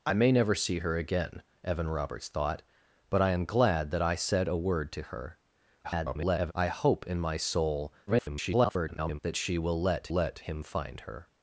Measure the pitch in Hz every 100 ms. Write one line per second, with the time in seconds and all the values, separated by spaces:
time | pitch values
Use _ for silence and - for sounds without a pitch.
0 | - 98 123 127 107 98 - 85 82 82
1 | 80 90 85 - _ _ - 82 80 78
2 | 71 - - 78 73 82 _ _ _ _
3 | _ 98 95 90 85 117 117 82 76 85
4 | 85 85 - 95 95 85 90 85 76 -
5 | 78 60 65 - _ _ _ _ - 85
6 | 76 71 87 82 85 - 90 - 147 117
7 | - 87 80 78 - 87 78 73 76 _
8 | - 117 - 73 - 90 120 90 78 -
9 | 78 76 87 - - 87 82 82 92 82
10 | - 87 78 - - 78 73 92 69 -
11 | - 55 - _